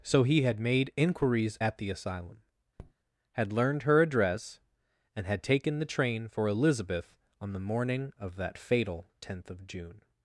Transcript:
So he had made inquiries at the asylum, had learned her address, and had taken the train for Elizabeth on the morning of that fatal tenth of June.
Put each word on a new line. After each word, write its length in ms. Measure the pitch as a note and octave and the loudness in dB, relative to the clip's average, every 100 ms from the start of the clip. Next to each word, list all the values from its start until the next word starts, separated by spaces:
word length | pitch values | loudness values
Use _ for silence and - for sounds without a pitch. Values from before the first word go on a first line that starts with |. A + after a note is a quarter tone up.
So 200 | - C#3+ | 4 4
he 200 | B2+ D#3 | 6 4
had 160 | B2+ A2 | 2 0
made 340 | A#2 C3 C3+ - | 2 2 0 0
inquiries 640 | E3 F3+ C3+ A#2 A2 - | 0 2 2 2 0 0
at 200 | A2 - | -4 -2
the 120 | G2 | -6
asylum, 520 | F#2+ G2 F#2 F2 A2 _ _ _ - - _ _ _ _ | -6 -6 -8 -10 -18 _ _ _ -20 -20 _ _ _ _
had 200 | - G#2 | -4 -2
learned 300 | G#2+ B2+ D3 | 2 0 0
her 180 | B2+ D3+ | 4 4
address, 580 | D#3+ B2+ F#2+ F2+ - - _ _ _ _ _ - | 4 4 2 0 -6 -18 _ _ _ _ _ -8
and 100 | F2+ | -4
had 180 | G2+ | -4
taken 360 | - C3+ D#3 D3+ | 2 0 0 -4
the 60 | D#3 | -4
train 420 | - B2+ A2+ A2+ | 0 0 -2 -6
for 200 | - G#2+ | -2 0
Elizabeth 680 | G#2 D#3 B2 F2+ F2 - _ _ _ | 4 4 2 -2 -4 -6 _ _ _
on 140 | G2+ | -8
the 60 | G2 | -6
morning 520 | G2 A2+ B2 B2+ C#3 _ | -4 -2 -2 -4 -6 _
of 180 | G2 F2+ | -10 -6
that 220 | F2+ - | -6 -6
fatal 480 | - B2 G2+ E2+ - _ | 0 2 2 -4 -12 _
tenth 300 | - F#2 - | -12 -12 -12
of 160 | F2+ F#2 | -16 -12
June. 380 | F#2 E2+ G#2 _ _ | -12 -12 -16 _ _